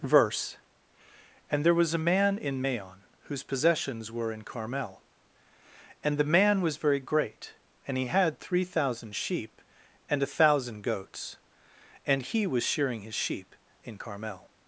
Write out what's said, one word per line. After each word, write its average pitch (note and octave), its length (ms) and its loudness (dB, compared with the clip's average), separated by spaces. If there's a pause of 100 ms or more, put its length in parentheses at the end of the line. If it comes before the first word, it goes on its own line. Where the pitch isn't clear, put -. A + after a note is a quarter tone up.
Verse: B2+ 560 4 (920)
"And D3 120 2
there E3+ 120 6
was E3+ 180 4
a D#3+ 140 0
man G3 320 2
in C3+ 240 -2
Maon, G2 440 -4 (180)
whose C#3+ 200 -6
possessions B2+ 720 0
were A#2 180 -2
in A2 120 -8
Carmel; A#2 600 -6 (1000)
and D3 120 2
the D3 140 2
man G3 300 4
was D#3+ 160 0
very C#3+ 240 2
great, C3 540 -4 (300)
and C3 120 -4
he C3 100 -2
had D#3+ 320 0
three F3+ 260 0
thousand B2+ 520 -2
sheep, - 440 -6 (480)
and C#3 140 0
a C3+ 100 -2
thousand B2+ 500 2
goats: - 560 -6 (680)
and C3+ 160 0
he G#3+ 240 -2
was B2+ 160 0
shearing B2+ 380 -2
his G#2+ 160 -10
sheep - 400 -8 (260)
in A2 160 -12
Carmel." G#2 540 -10 (140)